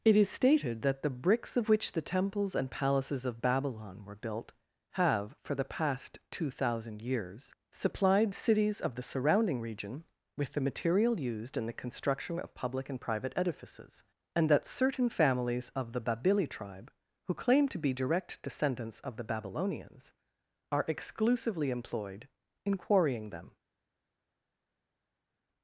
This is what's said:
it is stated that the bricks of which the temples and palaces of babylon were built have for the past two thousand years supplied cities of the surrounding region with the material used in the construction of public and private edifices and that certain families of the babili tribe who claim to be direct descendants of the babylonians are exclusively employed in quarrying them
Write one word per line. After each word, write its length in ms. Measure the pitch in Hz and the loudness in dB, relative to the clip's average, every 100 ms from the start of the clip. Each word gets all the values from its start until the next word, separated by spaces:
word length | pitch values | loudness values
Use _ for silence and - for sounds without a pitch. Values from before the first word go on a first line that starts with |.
it 120 | 226 | 8
is 160 | 208 196 | 6 4
stated 500 | - 254 302 135 113 | 4 4 4 2 0
that 220 | 139 139 | 0 0
the 80 | 143 | -4
bricks 440 | 123 147 233 - | 0 2 2 2
of 140 | 247 214 | -2 4
which 220 | 214 - | 2 2
the 100 | 165 | -2
temples 540 | - 190 196 202 196 | -2 0 0 -2 -2
and 160 | - 131 | -2 -4
palaces 520 | - 139 139 135 135 | 0 2 2 0 -2
of 180 | 123 113 | -2 0
babylon 640 | 123 131 135 110 107 98 | 0 2 0 -6 -10 -12
were 120 | 98 | -12
built 360 | 101 117 107 - _ _ _ _ | -8 -4 -4 -6 _ _ _ _
have 400 | - 175 110 104 - | 0 2 2 -2 -10
for 100 | - | -4
the 120 | 139 | -2
past 540 | 135 - 156 131 - - _ | -2 0 0 0 -6 -14 _
two 200 | - 151 | -4 -4
thousand 500 | - 127 117 110 107 | 0 0 0 -4 -8
years 520 | 117 127 90 101 - - _ | -2 -2 -2 -10 -18 -20 _
supplied 640 | - 190 - 190 196 220 | -4 -4 2 4 4 4
cities 480 | - - 214 214 202 | 0 2 4 4 0
of 140 | 151 | -4
the 80 | 120 | -4
surrounding 580 | - 135 135 196 220 123 | -4 0 4 4 4 0
region 420 | 117 110 101 135 - _ _ | -2 -6 -6 -8 -10 _ _
with 160 | - 143 | -6 -2
the 100 | 143 | 0
material 560 | 135 - 165 185 233 214 | 0 0 2 4 2 2
used 360 | 127 110 117 | -2 -2 -4
in 100 | 131 | -4
the 140 | 113 - | -4 -4
construction 600 | 123 - - 135 - 170 | -8 -2 -2 -2 -2 -6
of 160 | - | -6
public 340 | - 127 131 135 | -6 -4 -2 -4
and 100 | 131 | -6
private 320 | - 110 127 | -2 -2 0
edifices 680 | - 185 - 113 - - - _ _ _ | 0 0 -2 -12 -16 -18 -20 _ _ _
and 140 | 170 156 | 2 6
that 160 | - | 4
certain 420 | - - 262 262 247 | 4 0 0 2 -2
families 600 | - 143 127 123 123 - | 4 4 4 0 -2 -2
of 180 | 135 117 | -6 -4
the 80 | 120 | -2
babili 480 | 113 113 156 202 151 | -2 2 2 2 0
tribe 420 | - 101 95 120 _ _ _ - | -4 -10 -10 -16 _ _ _ -6
who 60 | |
claim 340 | - - 277 285 | -2 2 4 4
to 80 | 165 | 0
be 160 | 143 | -2
direct 480 | 127 131 170 - - | 0 0 0 -2 -8
descendants 580 | 139 - 147 120 113 - | -8 -2 0 0 -6 -8
of 160 | 123 113 | -10 -8
the 60 | |
babylonians 880 | 110 110 104 107 196 127 78 - - _ _ _ _ _ _ | -4 -4 -4 -4 -4 -4 -10 -18 -20 _ _ _ _ _ _
are 140 | 147 - | -2 0
exclusively 840 | 156 - - 220 247 240 175 143 | -4 -6 0 2 2 0 0 0
employed 580 | 123 117 117 101 98 - _ _ _ | -2 -4 -4 -4 -8 -14 _ _ _
in 120 | - 196 | -4 -4
quarrying 540 | - 202 156 120 107 | 2 4 4 0 -6
them 200 | 87 - _ _ _ _ _ _ _ _ _ _ _ _ _ _ _ _ _ _ _ _ _ | -10 -12 _ _ _ _ _ _ _ _ _ _ _ _ _ _ _ _ _ _ _ _ _